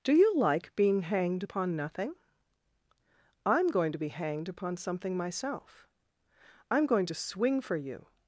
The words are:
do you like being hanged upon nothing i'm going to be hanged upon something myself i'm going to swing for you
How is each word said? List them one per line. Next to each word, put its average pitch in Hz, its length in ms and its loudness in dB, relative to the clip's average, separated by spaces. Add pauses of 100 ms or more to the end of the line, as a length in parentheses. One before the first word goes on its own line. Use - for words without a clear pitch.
do 269 100 4
you 392 220 6
like 175 400 2
being 196 280 2
hanged 180 400 -2
upon 185 340 -4
nothing 185 400 -6 (1300)
i'm 302 220 2
going 175 240 2
to 151 80 -8
be 151 100 -4
hanged 156 380 -6
upon 180 300 -6
something 185 400 -6
myself 180 720 -8 (840)
i'm 285 160 4
going 202 200 4
to 170 80 -6
swing 262 460 0
for 190 140 -4
you 135 300 -8 (240)